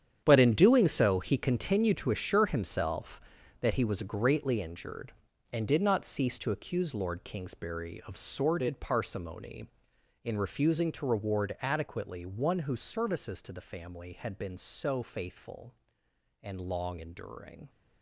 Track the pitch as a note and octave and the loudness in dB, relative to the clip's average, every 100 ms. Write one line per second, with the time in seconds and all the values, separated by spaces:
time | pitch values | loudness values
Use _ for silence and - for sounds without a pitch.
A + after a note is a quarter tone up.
0 | _ _ - C3+ B2 G#2+ G3+ C4 F3 - | _ _ 8 10 8 8 8 8 6 6
1 | A2 F#2+ - C#3 - A#2+ - G3+ A3+ E3 | 4 4 2 0 2 0 2 2 2 2
2 | C3 G#2 - G3+ G#3 B2 F#2+ - E2 D#2+ | 0 0 2 2 4 2 0 0 0 -2
3 | - - - - - - A#2+ - A2+ G2+ | -8 -18 -20 -20 -20 -2 0 2 0 0
4 | G2 G#2 A#2+ D3 - A#2 E2 E2+ - - | -2 0 2 2 0 -2 -2 -10 -10 -12
5 | - - _ _ _ A2+ G#2+ D3+ G3+ G3 | -14 -18 _ _ _ -6 2 2 4 2
6 | - - B2+ - B2 G2 - F3 F3 A#2+ | 0 2 0 0 -2 -4 -2 -2 -2 -2
7 | F#2 F2 - G#2 F#2 - E2+ E2 E2+ - | -2 -4 -8 -10 -8 -8 -8 -6 -8 -10
8 | - G2 - - C#3+ E3+ B2 - - A#2+ | -12 -6 -4 0 0 2 -2 -2 -2 0
9 | - G2+ E2+ F2+ - - - _ _ _ | 0 -4 -6 -10 -12 -12 -14 _ _ _
10 | _ _ A#2 G#2 G2 - D3+ D#3 E3+ - | _ _ -4 -2 -2 0 0 2 -2 -2
11 | C3+ A2 G#2+ G#2 G2+ - C3 D3+ C#3+ A2+ | 0 0 2 0 0 -4 -4 -2 -4 -6
12 | F#2+ F#2 F2 G2 D3 F#3 C#3+ A#2+ - - | -6 -8 -8 -2 -2 0 -2 -4 -4 -4
13 | A3+ E3+ - F#2+ - F2+ - F#2 E2+ F2 | -4 -4 -6 -8 -10 -12 -12 -12 -12 -12
14 | F2 F2 A2+ F#2+ G2 F2+ - - C#3+ C3 | -12 -10 -10 -6 -8 -6 -6 -4 -2 -4
15 | A#2 - F2+ - - - B2 _ _ _ | -6 -8 -8 -10 -16 -14 -16 _ _ _
16 | _ _ _ _ G#2 F#2+ F2+ F2+ F2+ F2 | _ _ _ _ -10 -8 -4 -4 -4 -6
17 | E2 E2+ F#2 - - - D3 _ _ _ | -10 -12 -12 -14 -14 -16 -18 _ _ _